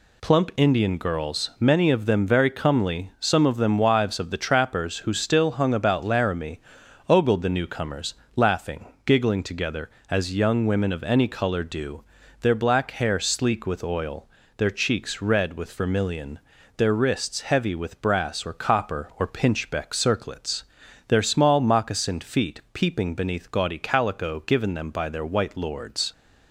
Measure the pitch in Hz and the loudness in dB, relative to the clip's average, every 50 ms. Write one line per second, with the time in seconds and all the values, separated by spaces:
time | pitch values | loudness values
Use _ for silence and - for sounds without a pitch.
0 | _ _ _ _ - - 156 165 180 175 - - 143 143 135 117 107 98 92 82 | _ _ _ _ 2 2 4 4 4 0 0 2 4 4 4 4 2 2 0 -2
1 | - 87 82 80 76 76 76 - - - - _ 117 131 147 175 180 160 135 117 | -2 -2 -2 -2 -2 -4 -4 -6 -8 -8 -4 _ 2 4 4 4 4 4 2 2
2 | 107 110 110 104 101 95 117 127 135 135 131 - - 151 143 127 101 92 85 85 | 2 2 2 2 4 4 4 4 4 2 0 0 0 2 2 2 2 0 -2 -4
3 | 92 95 _ _ - - - 156 151 139 120 117 117 107 107 104 110 113 113 110 | -8 -10 _ _ -2 0 4 4 4 4 2 2 2 2 4 4 4 4 4 4
4 | 107 95 - - 90 85 95 - - - 139 127 127 123 - 90 82 85 - - | 2 0 -4 -6 -6 -6 -6 -6 -2 2 2 2 2 0 -2 -4 -4 -4 -8 -6
5 | - 113 104 - - - 156 156 160 160 123 131 139 131 123 110 98 107 95 85 | -4 -4 -2 -2 -2 2 2 2 2 0 0 -2 0 0 0 2 2 2 0 0
6 | - 104 113 120 123 107 90 85 78 78 - - _ - - - - - - - | 0 0 0 2 2 0 -2 -4 -6 -8 -10 -14 _ -20 -20 -20 -20 -20 -20 -18
7 | _ - 160 185 165 123 101 90 87 92 92 90 87 - - - 85 78 71 71 | _ 4 4 6 6 4 2 2 2 0 0 0 -2 -4 -6 -8 -8 -8 -8 -8
8 | 85 - - _ _ _ _ 120 120 107 95 85 - - 73 - - - _ _ | -10 -10 -12 _ _ _ _ 2 2 2 2 0 -6 -12 -12 -12 -14 -20 _ _
9 | _ - 135 135 123 117 104 95 90 - 90 80 87 80 78 80 76 - _ _ | _ 2 2 4 4 2 0 0 -2 -6 -6 -6 -6 -4 -4 -8 -10 -10 _ _
10 | _ - 98 98 90 90 95 98 104 107 117 117 113 107 104 101 101 98 90 82 | _ -2 -2 -2 0 0 0 2 2 2 2 2 2 2 2 2 0 0 -2 -4
11 | 71 87 120 131 127 113 - - 98 92 92 87 85 80 - 80 76 71 73 76 | -2 2 2 2 2 2 0 -4 -2 -2 -2 -2 -4 -4 -6 -8 -6 -8 -10 -14
12 | _ _ _ _ - - - _ - 120 117 110 117 120 123 131 135 - - - | _ _ _ _ -20 -20 -16 _ 2 2 2 2 2 2 2 2 0 -4 -6 -2
13 | 127 110 101 87 - - - - 127 120 117 110 - 95 90 - - 87 87 85 | 0 0 0 0 0 -2 -2 0 0 0 0 0 -2 -6 -4 -4 -4 -4 -4 -4
14 | 80 76 71 - - _ _ _ _ _ _ - 107 101 - - - - 123 110 | -4 -6 -8 -12 -14 _ _ _ _ _ _ 0 0 0 0 -2 -2 0 0 -2
15 | - - - - 101 104 110 104 92 82 82 82 82 - - - 95 90 95 98 | -2 -8 -8 -4 0 2 2 2 2 -2 -4 -10 -10 -10 -4 -4 -2 0 0 0
16 | 98 92 85 78 71 69 76 - _ _ _ _ - _ _ - 113 110 107 107 | 0 -2 -4 -6 -8 -10 -14 -14 _ _ _ _ -20 _ _ 0 2 2 2 2
17 | 131 131 113 - - - - - - - 143 135 117 104 87 82 82 82 - _ | 2 0 0 -2 -6 -8 -8 -10 -2 0 0 0 0 -2 -4 -4 -6 -10 -10 _
18 | - 107 101 95 82 73 - - - 85 80 _ - - 117 104 - - 82 71 | 0 0 0 0 0 -4 -8 -10 -10 -10 -10 _ 0 0 0 0 0 -4 -8 -8
19 | 73 - - - 95 - - - - 127 110 - - - - 76 73 _ - - | -8 -10 -6 -6 -6 -6 -2 0 2 2 2 0 -4 -6 -6 -8 -6 _ -6 -2
20 | - 127 113 - - - - - - - - - - _ _ _ - - - - | 0 0 0 0 -4 -14 -16 -12 -8 -8 -8 -8 -10 _ _ _ -20 -20 -20 -20
21 | _ - 120 110 104 - - 151 147 147 143 143 131 113 113 113 110 - 107 - | _ 2 2 2 2 2 2 4 4 6 4 4 4 4 4 2 2 -2 -6 -4
22 | - - 90 82 - - - 139 110 76 - - _ _ _ - 185 175 - - | -4 -4 -4 -6 -8 -4 -2 -2 -2 -2 -6 -14 _ _ _ -2 -2 -2 0 -2
23 | 95 87 78 98 92 92 90 85 - - - 101 92 87 85 80 - - - 135 | -2 -2 -2 -2 -4 -4 -4 -6 -8 -4 -2 -2 -2 -2 -2 -8 -4 0 0 0
24 | 123 107 92 - 90 80 78 78 - - 139 131 110 101 90 80 80 80 76 85 | 0 0 -2 -4 -6 -6 -6 -8 -2 -2 0 0 0 -2 -2 -4 -6 -6 -4 -4
25 | 82 78 78 80 78 80 90 104 98 87 - 92 85 80 73 62 60 - - - | -4 -4 -4 -6 -6 -2 -2 -2 -2 -2 -4 -6 -6 -6 -6 -8 -12 -10 -8 -6
26 | - - _ _ _ _ _ _ _ _ | -6 -6 _ _ _ _ _ _ _ _